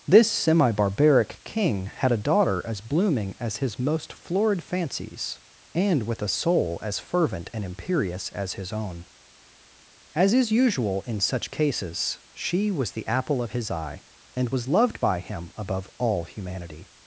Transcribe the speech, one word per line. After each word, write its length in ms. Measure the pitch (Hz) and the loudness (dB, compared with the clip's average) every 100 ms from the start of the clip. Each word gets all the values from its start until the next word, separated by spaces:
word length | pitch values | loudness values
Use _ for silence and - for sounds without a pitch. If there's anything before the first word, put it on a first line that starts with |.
| - | 8
This 220 | 196 233 | 8 8
semi 420 | - - 160 127 | 0 2 4 4
barbaric 680 | 104 101 104 151 135 110 - | 4 2 4 6 6 4 -6
king 420 | - 220 190 98 | -6 0 0 0
had 260 | 92 - 131 | -4 -2 0
a 60 | 113 | 2
daughter 460 | 120 190 151 92 | 2 2 2 0
as 160 | 107 110 | -2 -6
blooming 540 | - 151 208 127 98 - | -2 0 2 0 -2 -4
as 180 | 117 - | -6 -2
his 200 | 131 - | -4 -2
most 340 | 131 156 - | -2 -2 -4
florid 520 | - - 185 220 190 | -18 -4 0 2 0
fancies, 760 | - 185 160 - - - - - - - - | -2 -4 -2 -6 -8 -8 -10 -10 -18 -20 -6
and 280 | 160 202 156 | -2 2 2
with 200 | 107 113 | 0 -2
a 40 | 101 | -2
soul 520 | - 165 175 87 85 | -2 2 2 2 -2
as 180 | 107 - | -4 -6
fervent 520 | - 180 151 92 82 | -2 0 0 -2 -6
and 100 | 113 | -6
imperious 640 | 95 90 - 175 95 90 - | -6 -6 -2 0 0 -4 -8
as 240 | - 95 | -6 -6
his 200 | - 90 | -6 -6
own. 320 | 107 104 85 87 - - - - - - - - - - | -6 -6 -8 -14 -20 -20 -20 -20 -20 -20 -20 -20 -20 -8
As 180 | 151 190 | 2 4
is 180 | 247 226 | 4 4
usual 520 | 220 254 170 107 95 | 4 2 2 0 -2
in 140 | 123 107 | -2 -2
such 320 | - - - | -2 -2 -4
cases, 680 | - 151 - 87 85 - - - | 0 0 0 -6 -4 -6 -6 -14
she 380 | - - 185 208 | -10 -2 0 0
was 200 | 170 117 | 0 -2
the 140 | - | -4
apple 380 | 101 123 - 135 | -2 -2 0 -2
of 80 | 120 | -2
his 180 | 123 113 | -4 -4
eye, 320 | 85 78 76 - - - | -4 -4 -8 -16 -20 -10
and 140 | - 123 | -4 -2
was 200 | 127 120 | -2 0
loved 340 | 175 240 - | 2 2 2
by 180 | 113 90 | 0 0
him 340 | - 87 85 - | -4 -8 -8 -8
above 340 | 95 95 92 - | -4 -4 -6 -2
all 260 | 123 95 | 0 0
humanity. 640 | 82 - 92 92 85 80 92 - | -2 -8 -6 -6 -8 -12 -16 -20